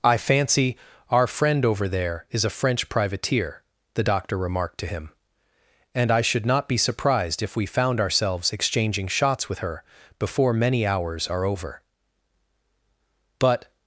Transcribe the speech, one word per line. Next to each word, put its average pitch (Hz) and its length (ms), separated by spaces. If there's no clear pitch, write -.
"I 120 140
fancy 135 600
our 123 180
friend 147 380
over 104 220
there 90 440
is 113 120
a 110 60
French 127 400
privateer," 98 720
the 113 100
doctor 101 360
remarked 90 420
to 98 60
him; 80 260
"and 120 160
I 117 120
should 113 240
not 135 240
be 123 80
surprised 117 640
if 104 120
we 107 120
found 127 340
ourselves 95 540
exchanging 104 540
shots - 420
with 101 100
her, 82 260
before 123 340
many 117 320
hours 85 400
are 92 200
over." 90 360
"But 123 280